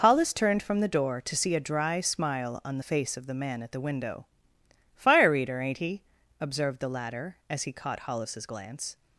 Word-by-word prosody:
Hollis 260 +10 +8
turned 205 -2 +3
from 205 0 0
the 210 - +3
door 135 -9 0
to 145 - -5
see 175 +5 +3
a 165 - +3
dry 150 +4 0
smile 135 -9 -1
on 135 0 -4
the 135 - -7
face 145 -6 0
of 125 - -11
the 135 - -7
man 130 -3 -4
at 115 - -13
the 130 - -5
window. 135 -4 -5 0.7
"Fire 150 - +8
eater, 130 -1 -1
ain't 130 0 -3
he?" 180 +3 -4 0.4
observed 140 -3 -2
the 135 - -2
latter, 125 +8 -7
as 150 -2 -2
he 140 - -5
caught - - -6
Hollis's 115 -1 -6
glance. 110 +6 -8
135 Hz, 205 wpm, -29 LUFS, 125-165 Hz, 0.7 s, Hollis